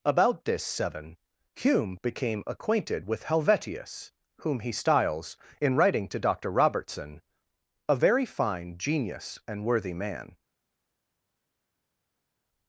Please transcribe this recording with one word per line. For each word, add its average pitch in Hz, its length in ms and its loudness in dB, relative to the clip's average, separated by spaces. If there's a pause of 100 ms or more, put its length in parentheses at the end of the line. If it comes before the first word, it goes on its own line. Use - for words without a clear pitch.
About 180 420 4
this 92 180 0
seven 80 520 -6 (380)
Hume 127 480 0
became 113 460 -2
acquainted 123 580 -2
with 107 200 -4
Helvetius, 156 880 0 (260)
whom 139 220 -2
he 113 120 -4
styles, 98 640 2 (240)
in 135 160 2
writing 139 340 4
to 117 100 -4
Doctor 98 320 0
Robertson, 92 680 0 (680)
"a 143 80 4
very 214 300 4
fine 87 520 -4
genius 131 720 -4
and 104 180 -6
worthy 101 280 0
man." 87 420 -6 (2250)